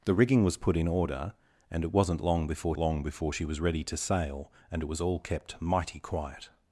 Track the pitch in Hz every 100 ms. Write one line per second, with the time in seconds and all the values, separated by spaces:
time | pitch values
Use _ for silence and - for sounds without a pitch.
0 | - 92 123 131 95 - - 82 85 90
1 | 80 67 85 - _ _ _ 82 82 95
2 | 92 82 87 85 76 78 85 78 80 78
3 | 73 - 78 - 76 76 85 82 78 82
4 | - 92 76 69 71 - _ 82 76 80
5 | 87 87 - 76 - - 82 92 82 78
6 | - 85 71 69 - _ _